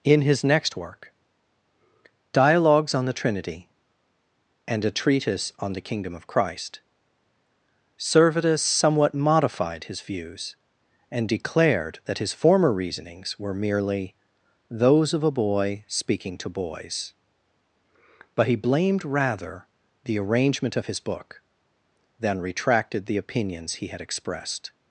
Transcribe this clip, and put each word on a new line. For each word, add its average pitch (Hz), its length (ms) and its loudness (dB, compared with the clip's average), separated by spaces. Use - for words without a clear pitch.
In 147 200 6
his 139 200 2
next 147 320 2
work, - 380 -12
Dialogues 151 640 6
on 131 100 0
the 127 80 -2
Trinity 92 560 -4
and 107 160 -2
A 107 60 2
Treatise 131 720 0
on 101 140 -4
the 92 80 -6
Kingdom 92 340 -6
of 82 100 -16
Christ, - 560 -2
Servetus 160 680 2
somewhat 151 500 2
modified 143 680 0
his - 180 -10
views, 85 540 -10
and 117 180 -2
declared 104 760 0
that 101 120 -6
his - 160 -4
former 170 400 4
reasonings 87 640 -6
were 101 160 -6
merely 101 640 -2
"those 135 420 4
of 151 100 -2
a 147 140 0
boy 101 500 0
speaking - 520 -4
to - 100 -8
boys"; 85 640 -8
but 113 140 2
he 120 80 4
blamed 165 500 0
rather 113 640 -4
the 110 120 -2
arrangement 120 580 0
of 117 120 -2
his 104 120 -6
book, - 440 -10
than 98 220 -2
retracted 104 640 0
the 104 120 -4
opinions 92 580 -4
he 101 180 -10
had 90 80 -12
expressed. - 680 -10